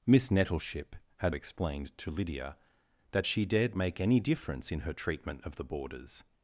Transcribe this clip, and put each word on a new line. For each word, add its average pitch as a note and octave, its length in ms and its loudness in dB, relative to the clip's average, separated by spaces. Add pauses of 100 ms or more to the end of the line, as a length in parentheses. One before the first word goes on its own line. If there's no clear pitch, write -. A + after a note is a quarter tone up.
Miss B2 240 8
Nettleship F2+ 640 0 (220)
had E2+ 180 0
explained D2 680 -6
to - 120 -6
Lydia D2 460 -6 (560)
that G2 120 2
she G#2+ 220 0
dared G#2+ 320 2
make F#2 240 0
any A#2 200 6
difference G2 520 -2
in D#2 80 -2
her D2 140 -4
treatment D2 520 -4
of - 80 -8
the D2+ 100 -8
boarders. C2 600 -8 (200)